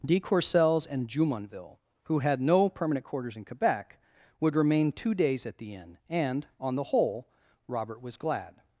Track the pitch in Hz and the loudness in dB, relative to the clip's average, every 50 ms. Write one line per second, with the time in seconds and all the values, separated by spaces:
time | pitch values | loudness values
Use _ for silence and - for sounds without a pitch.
0 | - 135 170 190 - - 208 175 160 - - 175 160 160 160 160 156 - 143 131 | 2 2 0 0 2 2 0 2 2 4 4 4 6 6 4 2 0 -2 -4 -4
1 | 123 113 113 147 160 151 127 104 101 104 104 95 87 82 - _ _ _ _ _ | -4 -4 0 0 2 2 0 -4 -8 -10 -12 -14 -14 -14 -18 _ _ _ _ _
2 | _ - 160 147 127 147 143 127 131 147 175 190 202 190 - - 175 156 151 131 | _ -2 -2 0 2 2 2 2 4 4 4 4 4 2 0 -2 -2 -2 -2 -2
3 | - - - 135 123 120 107 110 104 - - 139 220 208 131 104 95 _ - _ | -4 -6 -8 -6 -6 -6 -10 -12 -12 -14 -6 0 0 2 2 0 -6 _ -20 _
4 | _ _ _ _ - _ _ _ 160 160 143 156 151 151 151 156 156 151 - - | _ _ _ _ -20 _ _ _ 0 2 4 4 4 4 4 4 2 2 0 -2
5 | - 226 220 185 170 139 135 123 - 117 - - 113 104 104 95 87 85 85 _ | -4 -2 0 2 2 2 0 -2 -6 -10 -12 -10 -12 -12 -12 -12 -14 -18 -20 _
6 | _ _ 160 170 151 131 127 143 147 - _ _ - 135 127 139 - - - 247 | _ _ -2 0 0 0 -2 -4 -8 -10 _ _ -4 -4 -2 -4 -2 0 2 2
7 | 165 113 98 117 - _ _ _ _ _ _ _ _ - 123 117 110 110 113 117 | 2 2 -2 -6 -12 _ _ _ _ _ _ _ _ -6 -4 -4 -4 -6 -10 -12
8 | 127 123 117 - - 160 143 107 90 87 - _ _ _ _ _ | -12 -14 -12 -6 -4 -4 -4 -4 -6 -12 -20 _ _ _ _ _